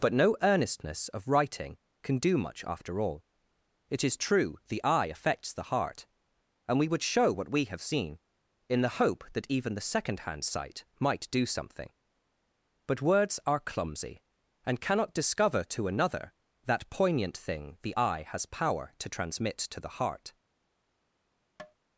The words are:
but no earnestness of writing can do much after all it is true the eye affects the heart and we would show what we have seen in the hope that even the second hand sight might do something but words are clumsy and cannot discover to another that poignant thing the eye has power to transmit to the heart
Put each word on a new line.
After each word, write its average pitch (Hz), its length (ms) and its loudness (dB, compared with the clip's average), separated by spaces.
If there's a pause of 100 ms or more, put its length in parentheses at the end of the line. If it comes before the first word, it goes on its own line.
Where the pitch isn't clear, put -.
but 113 120 4
no 160 280 6
earnestness 156 680 0
of 101 180 -8
writing 139 500 0 (240)
can 135 160 0
do 175 200 4
much 82 280 -4
after 87 340 -4
all 85 240 -2 (680)
it 139 120 0
is 135 140 2
true 160 400 2 (100)
the 110 160 -4
eye 143 220 4
affects - 480 -2
the - 160 -8
heart 90 380 -2 (600)
and 127 120 2
we 151 80 4
would 160 160 0
show 233 280 4
what 95 220 -2
we 143 140 2
have 90 160 -8
seen 82 360 -2 (520)
in 123 100 4
the 123 180 0
hope 175 340 2
that - 180 -4
even 123 240 0
the - 160 -4
second 110 300 -2
hand 76 240 -6
sight - 400 -6 (160)
might 131 320 0
do 127 120 2
something - 460 -6 (960)
but 135 160 0
words 196 420 4
are 147 140 2
clumsy 76 600 -4 (440)
and 123 160 0
cannot 202 340 0
discover 151 500 2
to 101 240 -2
another 131 440 0 (320)
that 117 260 0
poignant 151 460 2
thing 76 460 -6
the 107 140 -4
eye 95 260 0
has - 220 -6
power 98 540 -2
to - 100 -8
transmit 95 480 -4
to - 240 -8
the - 160 -10
heart - 380 -4 (1600)